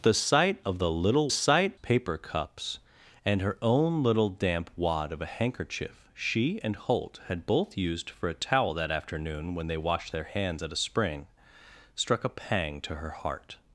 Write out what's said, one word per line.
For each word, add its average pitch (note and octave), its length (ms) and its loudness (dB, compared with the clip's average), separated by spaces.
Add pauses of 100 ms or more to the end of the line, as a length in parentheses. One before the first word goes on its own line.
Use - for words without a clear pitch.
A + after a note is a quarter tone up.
The A2 120 6
sight E3+ 500 2
of F#2 140 -2
the F2+ 100 4
little G#2+ 420 4
sight F3 440 4
paper A#2+ 420 0
cups - 640 -6 (460)
and G2+ 180 2
her G2 180 -2
own D3+ 440 2
little A2 260 4
damp F2 460 0
wad D#2+ 360 0
of D2+ 80 -8
a E2 60 -4
handkerchief - 880 -4
she C#3+ 480 -2
and G#2+ 140 -2
Holt - 500 -2
had F2 220 -4
both D3 280 0
used E2+ 360 -2
for - 180 -4
a D#2+ 100 -8
towel A#2+ 340 0
that D#2+ 180 -2
afternoon D#2 640 -4
when E2 100 -4
they D#2+ 120 -2
washed E2 340 -2
their D#2+ 180 -6
hands F2+ 320 -4
at D#2 100 -6
a - 100 -4
spring, D2+ 440 -2 (680)
struck - 280 0
a C3 60 -2
pang D#2 520 -4
to - 140 -8
her D2+ 140 -8
heart. - 460 -6 (180)